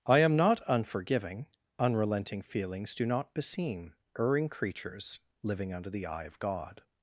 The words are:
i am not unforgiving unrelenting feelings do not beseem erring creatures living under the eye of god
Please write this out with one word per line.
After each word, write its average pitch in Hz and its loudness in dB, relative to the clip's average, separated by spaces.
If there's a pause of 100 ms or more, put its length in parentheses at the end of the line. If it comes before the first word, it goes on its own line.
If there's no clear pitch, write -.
i 131 8
am 156 6
not 190 4
unforgiving 110 0 (320)
unrelenting 104 2
feelings 95 -6
do 120 -2
not 123 -2
beseem 110 -2 (200)
erring 139 2
creatures 95 -4 (240)
living 98 -2
under 90 -8
the 95 -4
eye 80 -6
of 78 -16
god 95 -6 (200)